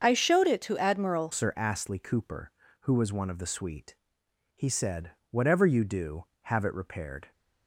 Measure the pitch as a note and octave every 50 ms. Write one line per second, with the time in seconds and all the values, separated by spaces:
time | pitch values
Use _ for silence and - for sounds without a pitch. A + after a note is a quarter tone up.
0 | - A#3+ B3 - - - E4+ F#4 F#4+ F4+ B3 - - - G#3 - - G3 G3+ G3
1 | G3 F#3+ F3 E3 D#3+ D#3+ - - A#2 G#2+ - - A2 G#2+ G2+ - - - G2+ F#2+
2 | - - B2 A#2 - - - - D#2+ - _ _ _ _ _ _ _ - C3 A#2+
3 | A#2 G2 G#2 G2+ G2 F#2 F2+ F2 F#2 - - - G2 F2 D#2 C#2+ _ - - _
4 | _ _ _ _ _ _ _ _ _ _ _ _ - C3 - - C3 G2+ F2 E2
5 | E2+ E2+ - _ _ _ - A#2 B2 D3 F3 F3+ G3+ F3 C3+ A#2 A2 G2 G#2 F#2
6 | E2+ D2+ D2+ E2 - _ _ _ _ - A#2 A2 G2 F#2+ - F#2 F#2 _ - G2
7 | D#2+ C#2+ C2+ C#2+ - - _ _ _ _ _ _ _